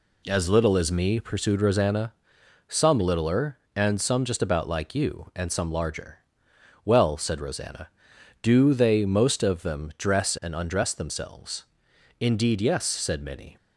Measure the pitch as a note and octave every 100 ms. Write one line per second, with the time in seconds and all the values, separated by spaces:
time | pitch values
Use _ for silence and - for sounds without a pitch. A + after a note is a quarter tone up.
0 | _ _ - G2 F2 G#2+ A2+ F#2+ E2 F2+
1 | F#2 A#2 - G2+ A2 G2+ G#2 G2 G2+ G#2
2 | A2+ _ _ _ _ _ _ - D#3 C#3
3 | F2+ E2+ D#2+ F#2+ D3 - _ - G#2 G2+
4 | - B2+ B2 A#2 F#2 F2 - E2 D#2 C#3
5 | B2+ - - - F2+ - E2+ D#2+ E2 -
6 | - - _ _ _ _ _ _ - A#2+
7 | E2+ D2 - D2+ C#2+ - - - - _
8 | _ - - _ A2+ B2 C#3 B2+ A#2 G#2+
9 | G2 G2 C3 - G#2 F2 E2+ D2 D#2 -
10 | G2 G2 - - E2+ D#2+ F2 F#2 - -
11 | D2+ - - - - - _ _ _ _
12 | _ _ A#2+ A2 A#2 G#2 A2+ F3 - -
13 | - D#2 C#2+ C2+ A1 - _